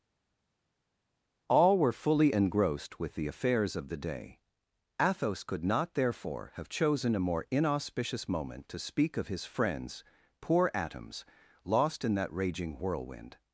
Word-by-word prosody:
All 190 +3 +7
were 130 -7 +4
fully 150 +3 +4
engrossed 100 -7 +1
with - - -6
the 75 -2 -3
affairs 110 - 0
of 70 - -5
the - - -6
day; - - -8 0.6
Athos - - +1
could 80 - -5
not 135 - 0
therefore 125 -4 -2
have - - -10
chosen 145 -7 +1
a 100 - 0
more 85 -3 -1
inauspicious 140 -5 0
moment 70 -3 -5
to - - -9
speak 150 +2 0
of - - -3
his 95 -4 -5
friends, 65 -2 -3 0.4
poor 175 +2 +3
atoms, - - -6 0.4
lost 110 - +1
in 110 -4 +1
that 95 -5 -2
raging 85 -5 -3
whirlwind. 65 -2 -6
105 Hz, 140 wpm, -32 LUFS, -, 0.6 s, All